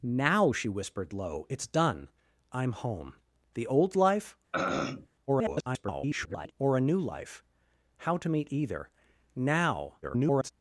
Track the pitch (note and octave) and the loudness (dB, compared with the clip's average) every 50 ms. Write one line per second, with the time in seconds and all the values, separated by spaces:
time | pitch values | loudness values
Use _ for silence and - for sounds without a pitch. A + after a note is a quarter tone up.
0 | - A#2+ A#2+ B2+ C3+ D3 F3+ G#3+ G3+ D3+ A2+ - - A2+ G2 G2+ F#2+ - _ G2+ | -2 -2 0 2 2 4 6 6 6 4 4 2 -2 -2 -4 -4 -6 -6 _ -6
1 | F#2 D#2 G2+ G2 F#2+ E2+ D2+ D2+ - _ C3+ - - - - D#3 E3 D#3 F#2+ C#2+ | -6 -4 -4 -4 -4 -4 -4 -6 -4 _ -6 -6 -6 -2 2 2 2 2 0 -2
2 | C#2 - _ _ _ _ _ _ _ _ - B2+ B2+ B2+ A2+ - - B2 G#2+ E2+ | -10 -16 _ _ _ _ _ _ _ _ -4 -2 -2 -2 -2 -2 -4 -4 -4 -4
3 | C#2+ C2 - _ _ _ _ _ _ _ _ - - - C3+ C#3 F3+ F#3 F#3 F#3+ | -8 -12 -14 _ _ _ _ _ _ _ _ -6 -2 2 4 4 4 4 4 4
4 | F#3+ F#3+ G3 G#3+ - - - _ _ _ - - F#3 F#3 - - - - - - | 4 6 4 2 -4 -8 -20 _ _ _ -4 -2 -2 0 0 -2 -2 -4 -6 -10
5 | - _ _ _ _ - C#3 C#3 A3+ A3 - D#3+ - B2+ B2+ - - G2+ E2 C#2 | -14 _ _ _ _ 0 2 2 2 0 -2 -4 -4 -4 -6 -4 -4 -6 -4 -4
6 | - C#3+ D3 - - - - E2 D2+ - _ _ C3+ C#3 C3 C3 C3 C#3 E3+ G3 | -4 -4 -4 -4 -6 -6 -8 -10 -10 -14 _ _ 2 2 4 4 4 2 2 0
7 | E3 A2+ D2+ C#2+ - - - - _ _ _ _ _ _ _ _ _ _ _ _ | 0 -4 -6 -8 -10 -14 -16 -20 _ _ _ _ _ _ _ _ _ _ _ _
8 | - E3+ F3 F3 - E3+ D#3+ D3+ D3 - C#3 C#3+ D3+ G#2+ F2+ D2 D2 - _ _ | -4 -4 -2 -2 -2 0 0 0 -2 -2 -2 -2 -2 -2 -4 -8 -8 -12 _ _
9 | _ _ _ _ _ _ _ B2+ B2+ C#3 D3+ E3+ F3 D#3+ A2 D2+ C#2+ C#2 - _ | _ _ _ _ _ _ _ -2 0 0 2 2 2 2 0 -2 -6 -10 -12 _
10 | - C#2 - A#2+ C3+ D#3+ C#3+ C3+ C3 - _ _ | -8 -2 0 2 2 4 2 2 0 -2 _ _